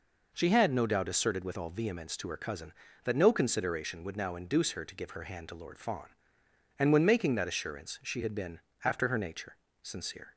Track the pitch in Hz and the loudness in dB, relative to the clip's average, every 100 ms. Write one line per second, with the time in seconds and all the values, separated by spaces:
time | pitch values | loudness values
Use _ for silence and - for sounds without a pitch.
0 | _ _ _ - 170 226 196 127 113 104 | _ _ _ -2 4 6 6 4 4 2
1 | 90 90 117 95 90 92 82 90 113 87 | 0 0 0 0 -4 -4 -6 -4 -4 -4
2 | 80 - 90 78 - 98 80 - - - | -8 -8 -8 -6 -6 -6 -10 -18 -20 -8
3 | - 123 196 226 127 - 92 82 78 82 | -2 6 6 6 2 2 0 -2 -6 -8
4 | 90 101 95 87 90 151 160 - 80 - | -6 -4 -4 -4 0 0 0 -4 -10 -8
5 | 90 90 82 92 82 85 80 - - 92 | -8 -8 -10 -10 -10 -12 -12 -10 -8 -8
6 | - _ _ _ _ _ _ - 143 151 | -10 _ _ _ _ _ _ 0 6 6
7 | 175 226 151 113 90 - 80 71 - - | 6 4 4 0 0 -4 -6 -10 -12 -12
8 | - 127 107 104 90 85 _ _ 127 - | -8 -4 -2 -4 -6 -10 _ _ -2 0
9 | 127 123 90 - - - _ _ - 92 | 0 0 -2 -6 -14 -20 _ _ -12 -10
10 | - - - | -10 -10 -16